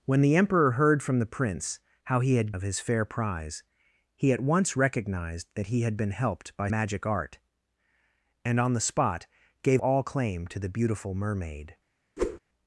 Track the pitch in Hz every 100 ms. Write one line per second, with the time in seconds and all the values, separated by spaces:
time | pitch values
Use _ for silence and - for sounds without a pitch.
0 | - 135 143 160 202 185 139 120 151 147
1 | - 127 110 - 120 80 - - _ _
2 | - 127 131 127 107 92 98 95 - 113
3 | 107 - 107 87 78 - _ _ _ _
4 | _ _ 139 123 131 170 196 127 135 127
5 | 104 92 85 85 - - 98 120 117 107
6 | 107 92 123 87 - - 101 110 107 101
7 | 110 101 69 - _ _ _ _ _ _
8 | _ _ _ _ 120 120 123 120 - -
9 | 123 85 - _ _ _ 135 131 123 135
10 | 127 143 117 87 87 101 95 113 113 104
11 | 101 95 104 101 82 73 76 - _ _
12 | _ - - - _ _